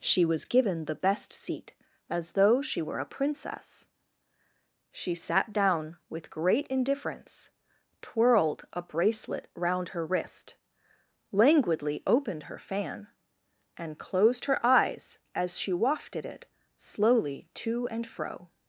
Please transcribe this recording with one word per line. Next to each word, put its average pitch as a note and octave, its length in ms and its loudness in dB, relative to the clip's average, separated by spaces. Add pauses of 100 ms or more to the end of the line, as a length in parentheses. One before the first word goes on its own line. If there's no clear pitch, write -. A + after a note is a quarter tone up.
She - 220 4
was D#3+ 200 2
given G3 400 2
the D3+ 100 -2
best - 360 0
seat - 420 -8 (360)
as E3+ 220 -2
though G#3+ 300 6
she C4+ 200 -2
were D3+ 180 -4
a - 160 -6
princess. - 720 -6 (1000)
She - 220 -6
sat F3 380 0
down F3 460 0 (120)
with E3 220 -8
great F#3 360 2
indifference, C4 840 -4 (520)
twirled A3 720 2
a F3 100 -4
bracelet E3+ 760 -2
round F3 340 -2
her E3 180 -4
wrist, - 480 -4 (760)
languidly F#3+ 760 4
opened G3+ 360 0
her E3 140 -12
fan, F#3+ 520 -6 (640)
and D#3 240 -8
closed G#3 460 2
her - 200 0
eyes G#3+ 520 2 (180)
as F3+ 240 -2
she F#3+ 140 -2
wafted F3+ 540 -2
it - 180 -12 (300)
slowly G3+ 800 0
to A#3+ 320 -4
and A#3 180 -4
fro. - 440 -8 (200)